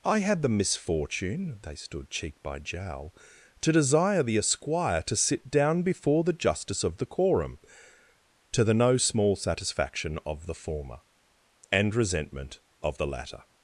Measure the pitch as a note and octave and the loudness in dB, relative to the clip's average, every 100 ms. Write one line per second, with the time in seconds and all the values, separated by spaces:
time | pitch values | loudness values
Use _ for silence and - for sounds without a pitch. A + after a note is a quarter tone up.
0 | - A3 G3 F#3+ C#3 G#2 F#2+ - - D#2+ | 0 0 0 0 2 2 0 -2 -2 -2
1 | C#2+ - F#2 D3 F#3 G#2 - D2 - D#2 | -2 -6 -6 -6 -8 -10 -14 -14 -12 -14
2 | C#2 - E2 - D2 C#2 D2+ F2 F#2+ C2+ | -10 -10 -10 -12 -12 -10 -10 -10 -10 -10
3 | D2+ _ - - _ _ - D#3+ C3+ D3+ | -14 _ -20 -20 _ _ 2 2 8 8
4 | F#3+ G3 A#2+ G#2+ - - - E3 D#3 E2 | 8 2 2 2 2 -2 -2 -2 2 0
5 | - G#2+ - C3+ - C#3+ C#3+ E3+ F3+ E3+ | 0 0 0 0 2 2 4 2 0 0
6 | D3 D#3 E3 D#3+ F#2+ D2+ - G2 F#2 D#2+ | 2 2 2 0 0 -2 -6 -4 -4 -4
7 | - - F#3+ A#2+ C#2 B1+ - - - _ | -6 0 2 2 0 -8 -20 -20 -20 _
8 | _ _ _ _ _ - G#2+ A2 B2 B2+ | _ _ _ _ _ 0 2 4 4 4
9 | - A2+ G#2 G2 - E2 - - C#2+ - | 2 2 2 2 -2 -4 -4 -4 -4 -6
10 | D#2+ D#2 D2+ D#2 E2+ D#2+ - D2+ C2+ A#1+ | -8 -8 -8 -10 -10 -10 -8 -8 -8 -16
11 | _ _ _ _ _ _ _ G2 G#2 A2 | _ _ _ _ _ _ _ 0 2 0
12 | G#2 F2 D2 C2+ C#2 - _ _ D2+ D2 | 0 -2 -4 -10 -12 -16 _ _ -6 -4
13 | D2 C2 C2 - _ _ | -6 -6 -12 -16 _ _